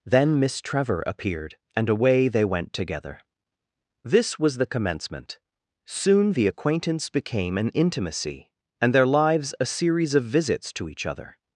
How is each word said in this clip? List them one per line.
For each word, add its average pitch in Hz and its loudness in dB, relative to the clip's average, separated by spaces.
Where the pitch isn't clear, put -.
Then 143 4
Miss 131 0
Trevor 120 -2
appeared, 82 -6
and 113 0
away 127 4
they 110 2
went 92 -2
together. 78 -8
This 190 2
was 151 0
the 123 2
commencement. 82 -4
Soon 202 2
the 196 2
acquaintance 160 -2
became 98 -2
an 110 0
intimacy, 90 -4
and 120 2
their 131 6
lives 147 2
a 127 0
series 165 0
of 139 6
visits 120 -2
to 85 -8
each - -10
other. 71 -10